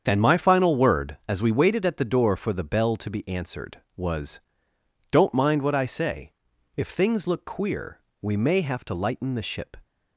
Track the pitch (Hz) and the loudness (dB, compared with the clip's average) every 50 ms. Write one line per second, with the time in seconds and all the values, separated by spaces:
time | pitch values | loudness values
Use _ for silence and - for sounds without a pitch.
0 | _ - 101 101 104 127 165 175 - 190 185 185 185 175 151 120 131 123 90 71 | _ 2 2 4 6 4 4 4 4 4 4 6 4 4 4 6 6 4 4 4
1 | 71 71 71 _ _ - 104 87 113 113 110 123 160 190 214 233 180 180 - - | 0 -6 -10 _ _ -4 -4 0 2 2 2 4 2 2 2 0 -2 -2 -2 -2
2 | 139 110 127 127 120 107 95 - - 113 98 87 85 76 - 107 113 117 113 104 | -2 0 2 2 4 4 2 0 -2 -4 -4 -4 -4 -2 0 0 0 0 -2 -2
3 | - 107 98 104 - - 92 90 87 - - 76 57 50 - - _ _ _ - | -6 -8 -8 -6 -6 -4 -6 -6 -6 -8 -10 -10 -12 -12 -14 -20 _ _ _ -6
4 | 90 87 82 76 73 67 - - _ _ _ _ _ _ _ _ _ _ _ _ | -4 -4 -2 -4 -6 -8 -12 -16 _ _ _ _ _ _ _ _ _ _ _ _
5 | _ _ - 147 190 - - 127 135 147 151 147 135 147 143 139 131 123 - - | _ _ 4 4 4 4 2 2 2 2 2 2 0 0 0 0 -2 -4 -4 -4
6 | 165 143 76 - 62 - _ _ _ _ _ _ _ _ _ - 135 - - - | -4 -4 -4 -8 -12 -18 _ _ _ _ _ _ _ _ _ -6 -6 -6 0 0
7 | 185 220 233 214 - 180 175 156 _ - - - 196 202 123 73 - 90 90 _ | 0 0 0 -2 -2 -4 -4 -4 _ -12 -6 -6 -4 -4 -4 -6 -8 -12 -16 _
8 | _ _ _ _ - 104 104 104 110 143 180 190 165 135 131 120 - - 101 85 | _ _ _ _ -4 -2 0 2 2 2 2 2 0 -2 -6 -6 -6 -6 -4 -2
9 | 95 110 127 _ 123 135 127 117 - - - - - _ - - _ _ _ _ | -2 -2 -2 _ -6 -4 -4 -4 -6 -6 -8 -10 -10 _ -14 -20 _ _ _ _
10 | _ _ _ | _ _ _